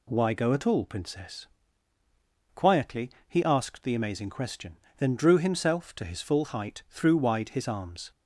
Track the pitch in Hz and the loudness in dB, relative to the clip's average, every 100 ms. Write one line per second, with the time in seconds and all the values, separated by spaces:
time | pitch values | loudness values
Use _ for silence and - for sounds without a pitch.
0 | - 113 110 110 120 139 233 190 95 104 | -2 0 0 2 0 2 2 0 -2 -8
1 | 85 - 90 - - _ _ _ _ _ | -10 -12 -14 -16 -20 _ _ _ _ _
2 | _ _ _ _ _ - 185 175 - 117 | _ _ _ _ _ 2 4 4 2 -6
3 | 123 - _ 175 165 139 - - 131 117 | -8 -12 _ 0 2 2 0 -8 -4 -2
4 | 107 98 101 - 123 - 87 80 _ _ | -2 -6 -8 -6 -8 -8 -14 -18 _ _
5 | 135 123 156 175 180 175 165 170 - - | -2 4 6 6 4 0 0 -2 -6 -10
6 | 87 90 - 147 151 117 104 - - - | -10 -10 -2 0 0 -6 -8 -12 -18 0
7 | 165 165 123 110 110 135 123 104 87 87 | 2 4 2 0 -2 -6 -4 -6 -8 -12
8 | - _ | -16 _